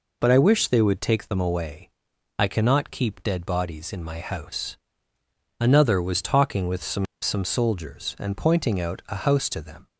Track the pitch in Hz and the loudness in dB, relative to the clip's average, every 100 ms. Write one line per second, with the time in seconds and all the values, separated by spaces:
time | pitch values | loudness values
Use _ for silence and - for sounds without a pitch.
0 | _ _ 120 131 165 226 - 120 107 98 | _ _ 4 6 6 4 2 4 4 2
1 | - 113 - 95 90 87 80 80 90 _ | 0 -2 0 -2 0 -2 -4 -10 -20 _
2 | _ _ _ - 104 - 110 143 - - | _ _ _ -2 -2 2 2 2 0 -4
3 | 120 - 110 92 87 90 90 78 80 95 | -4 -2 -4 -4 -2 -2 -2 -6 -8 -8
4 | 82 82 - 87 76 - - - _ _ | -6 -8 -8 -8 -8 -10 -10 -14 _ _
5 | _ _ _ _ _ _ 120 143 131 95 | _ _ _ _ _ _ 4 6 6 2
6 | 87 90 - 139 135 101 90 90 - - | 0 -4 2 2 2 0 -2 -4 -4 -4
7 | 95 _ - 101 95 - 117 98 - - | -4 _ -4 -4 -2 0 0 0 -6 -10
8 | - - 104 98 160 170 127 95 85 95 | -12 -6 -6 0 2 2 0 -2 -2 -6
9 | - 101 143 143 - 87 78 78 - | -8 -4 0 0 0 -8 -10 -16 -20